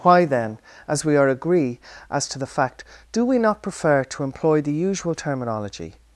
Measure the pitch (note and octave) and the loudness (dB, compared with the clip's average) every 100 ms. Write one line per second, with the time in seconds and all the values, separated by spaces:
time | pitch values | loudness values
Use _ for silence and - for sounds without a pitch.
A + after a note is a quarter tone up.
0 | F3+ F3+ E3 B2+ A2 A2 - - - D3+ | 6 6 4 0 -2 -8 -18 -18 -6 -2
1 | D#3 D3 C3+ C3 E3 F3+ C3 A#2+ - - | 2 4 4 2 0 2 0 -4 -16 -20
2 | - C#3+ - C3+ C3+ - C3 - - - | -6 -6 -6 -8 -6 -2 -2 -4 -20 -20
3 | - A3 A#3+ B3+ A3 G#3 G3+ - D#3+ C#3 | -6 -2 0 2 2 0 -6 -2 2 2
4 | C3 - C#3 - D#3+ D#3 D3 D3+ F#3 G3 | 0 -6 -6 0 2 2 0 -2 -2 -2
5 | E3+ D#3+ D3+ C3+ A#2+ A2 G#2 - E2 - | -4 -6 -4 -4 -4 -6 -6 -10 -14 -14
6 | _ | _